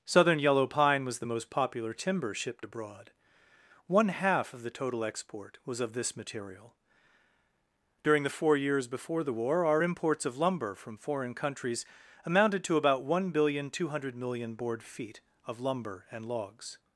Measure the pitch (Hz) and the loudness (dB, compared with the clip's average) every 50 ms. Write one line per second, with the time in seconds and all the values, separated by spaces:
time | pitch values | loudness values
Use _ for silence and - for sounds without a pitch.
0 | _ - - 180 170 170 165 151 143 147 139 135 135 120 - 147 147 143 143 139 | _ 6 6 8 8 8 6 6 6 6 6 6 4 4 4 4 6 6 6 2
1 | 135 127 117 - 127 120 117 113 110 _ - 147 131 123 - 123 113 113 113 - | 0 -4 -6 -6 -4 -4 -4 -4 -4 _ -2 -2 -2 0 -2 -6 -6 -6 -8 -4
2 | - 185 190 185 135 107 98 - - 127 117 - - 101 101 113 110 104 101 101 | -4 -2 -2 -2 -2 -4 -4 -4 -6 -6 -8 -8 -12 -10 -10 -10 -10 -10 -12 -18
3 | 101 - _ _ _ _ _ _ _ _ _ _ _ _ - - _ - 175 202 | -20 -20 _ _ _ _ _ _ _ _ _ _ _ _ -20 -20 _ 2 4 4
4 | 226 196 170 - 180 196 185 143 117 - - 123 113 117 - - 135 127 120 117 | 4 4 0 0 0 2 2 2 0 -2 -8 -10 -10 -10 -6 -4 -4 -2 -2 -2
5 | 110 107 - - - - - 104 98 98 - - _ 135 123 117 127 113 110 123 | -2 -4 -4 -8 -14 -12 -14 -14 -14 -14 -18 -14 _ -8 -4 -4 -4 -4 -2 -4
6 | 117 - - 120 107 - - 110 101 98 92 95 107 120 _ _ _ _ _ _ | -4 -4 -6 -8 -12 -10 -10 -10 -10 -10 -14 -18 -20 -20 _ _ _ _ _ _
7 | _ _ _ _ _ _ _ _ _ _ _ _ _ _ _ _ _ _ _ _ | _ _ _ _ _ _ _ _ _ _ _ _ _ _ _ _ _ _ _ _
8 | - 151 151 147 143 139 - - 165 156 151 143 139 139 139 139 127 120 131 120 | 4 4 4 4 4 -2 -4 2 4 4 4 4 4 2 0 0 0 -2 -8 -10
9 | - - 165 165 165 139 117 110 117 131 156 180 170 156 151 156 170 180 175 - | -6 -4 -4 -2 -2 -2 -2 -2 0 0 2 2 4 4 4 4 2 0 0 0
10 | - 160 151 - - 139 120 135 160 185 190 156 123 104 95 - - 123 110 - | 0 0 0 0 -2 -6 -2 0 0 0 0 0 -4 -6 -6 -8 -12 -14 -14 -10
11 | - 147 147 139 131 123 117 - - 143 135 - - 127 117 113 - - - - | -6 -4 -4 -2 -4 -6 -6 -4 -4 -4 -4 -4 -4 -4 -4 -4 -8 -12 -20 -20
12 | - - - - - 170 175 196 214 214 202 190 - - 170 151 139 143 135 131 | -20 -20 -20 -12 -6 2 4 4 4 4 2 -2 0 2 2 4 6 4 4 2
13 | 135 135 165 185 190 185 151 151 151 147 143 143 143 139 - - 180 151 147 147 | 2 0 0 0 0 0 2 2 2 2 2 -2 -6 -6 -6 -6 -4 -4 -4 -6
14 | 135 135 120 123 127 123 123 120 120 113 113 110 123 117 113 113 - - - - | -6 -6 -8 -6 -6 -4 -4 -4 -6 -8 -6 -6 -4 -4 -4 -6 -8 -16 -12 -12
15 | 127 104 - - _ _ _ _ _ - 117 117 123 135 135 127 110 107 95 92 | -12 -12 -12 -20 _ _ _ _ _ -12 -10 -4 -4 -4 -4 -4 -6 -8 -10 -12
16 | - _ - 113 113 113 120 117 104 98 107 120 - - - _ _ _ _ | -14 _ -12 -12 -8 -4 -4 -4 -4 -6 -12 -16 -16 -16 -16 _ _ _ _